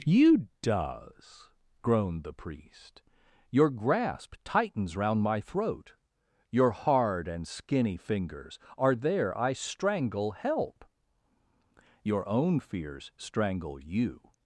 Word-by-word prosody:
"You 285 - +8 0.2
does," 410 0 -4 0.3
groaned 100 -9 +1
the - - -11
priest. - - -16 0.5
"Your 150 +5 +7
grasp 140 - -1
tightens 195 - 0
round 105 +1 +2
my 105 0 +1
throat; - - -4 0.6
your 125 +1 +5
hard 110 - +2
and 85 -1 -7
skinny 115 - -1
fingers 90 -7 -6 0.2
are 135 0 +5
there 155 - 0
I 125 +3 +1
strangle 125 - -2
help!" 95 - -3 1.2
"Your 105 -1 -1
own 140 - +2
fears 75 - -10
strangle 95 -9 -3
you. 100 - -4
110 Hz, 110 wpm, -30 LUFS, 95-140 Hz, 1.2 s, You